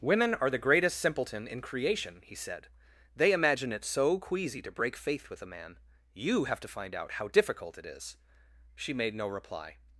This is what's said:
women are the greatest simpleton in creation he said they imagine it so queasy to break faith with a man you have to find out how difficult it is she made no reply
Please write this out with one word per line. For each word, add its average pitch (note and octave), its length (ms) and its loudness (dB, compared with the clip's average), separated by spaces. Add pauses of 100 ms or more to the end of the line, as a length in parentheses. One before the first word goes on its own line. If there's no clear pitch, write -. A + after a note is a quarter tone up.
women G#3 320 4
are C3+ 160 2
the C3 80 0
greatest E3 400 4
simpleton B2+ 540 -2
in B2 120 -8
creation B2+ 600 -2
he - 120 -16
said - 340 -10 (480)
they F3 160 6
imagine C#3+ 400 2
it G#2+ 100 -4
so D#3+ 380 2
queasy F3+ 420 -4
to G#2 100 -10
break A#2 240 -2
faith - 360 -4
with F#2+ 100 -12
a F#2+ 60 -12
man E2+ 320 -14 (340)
you E3 300 0
have - 160 0
to - 80 -12
find F#2+ 260 -8
out E2+ 200 -6
how G#2 160 -4
difficult - 500 2
it E2 80 -14
is C#2 320 -12 (580)
she - 160 -6
made A2+ 240 -2
no G#2+ 120 -2
reply E2 500 -8 (220)